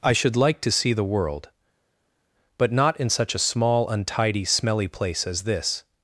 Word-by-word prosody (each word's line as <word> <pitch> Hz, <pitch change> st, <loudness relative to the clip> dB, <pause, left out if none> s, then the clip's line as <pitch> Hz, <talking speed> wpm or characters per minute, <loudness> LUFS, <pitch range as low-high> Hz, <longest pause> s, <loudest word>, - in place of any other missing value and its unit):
I 125 Hz, -, +4 dB
should 120 Hz, +2 st, +2 dB
like 140 Hz, +5 st, +2 dB
to 120 Hz, -, -1 dB
see 120 Hz, +3 st, +3 dB
the 110 Hz, -2 st, -1 dB
world, 95 Hz, -8 st, -4 dB, 1.1 s
but 125 Hz, -1 st, +2 dB
not 140 Hz, +5 st, +2 dB
in 125 Hz, -, -1 dB
such 115 Hz, -3 st, 0 dB
a -, -, -5 dB
small, 120 Hz, +2 st, +2 dB
untidy, 105 Hz, -1 st, -2 dB
smelly 110 Hz, -1 st, +1 dB
place 90 Hz, -2 st, -4 dB
as 90 Hz, 0 st, -4 dB
this. 110 Hz, 0 st, -2 dB
110 Hz, 180 wpm, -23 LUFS, 100-120 Hz, 1.1 s, I